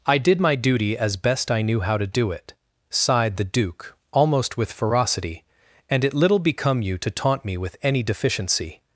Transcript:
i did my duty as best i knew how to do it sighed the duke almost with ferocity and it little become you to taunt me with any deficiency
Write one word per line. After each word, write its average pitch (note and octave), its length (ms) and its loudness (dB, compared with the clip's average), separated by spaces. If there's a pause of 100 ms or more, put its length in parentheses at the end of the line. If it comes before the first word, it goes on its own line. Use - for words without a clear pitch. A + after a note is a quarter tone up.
i C#3+ 120 4
did F3 240 4
my D#3 140 4
duty A2+ 420 2
as G#2+ 180 -2
best A#2+ 360 0
i A2 100 2
knew A2 200 0
how G#2+ 160 0
to G#2 100 0
do G#2 240 0
it - 220 -12 (360)
sighed A2+ 480 0
the G#2+ 60 -2
duke G2 520 -4 (160)
almost C#3+ 460 2
with A2+ 140 -2
ferocity G#2+ 720 -2 (460)
and C3 140 2
it C#3 100 0
little F3+ 260 2
become C#3 420 0
you F#2+ 160 -2
to G#2 140 -4
taunt C3+ 340 -2
me F#2+ 120 -4
with F2+ 240 -8
any C3+ 220 0
deficiency G2 800 -4 (140)